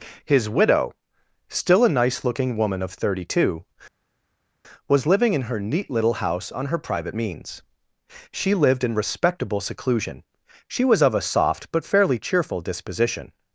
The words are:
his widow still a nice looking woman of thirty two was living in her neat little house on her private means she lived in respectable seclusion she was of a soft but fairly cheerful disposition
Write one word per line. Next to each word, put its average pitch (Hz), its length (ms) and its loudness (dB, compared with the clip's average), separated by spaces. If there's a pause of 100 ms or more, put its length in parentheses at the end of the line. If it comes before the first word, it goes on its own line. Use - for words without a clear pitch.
(240)
his 120 240 2
widow 107 460 2 (520)
still 202 380 4
a 220 40 4
nice 127 240 2
looking 123 440 -2
woman 98 240 0
of 92 100 -4
thirty 92 440 -4
two 98 300 0 (1200)
was 139 200 2
living 202 260 2
in 127 160 -4
her 120 80 -4
neat 107 320 -4
little 117 240 0
house 90 380 -4
on 131 140 -6
her 151 120 -4
private 85 380 -6
means 98 480 -8 (680)
she - 240 -2
lived 135 300 2
in 117 100 -2
respectable 104 680 -2
seclusion 104 640 -4 (440)
she - 160 -2
was 220 180 4
of 127 120 4
a 101 80 0
soft - 500 0
but 160 140 -2
fairly 180 340 2
cheerful 151 400 -2
disposition 90 720 -4 (220)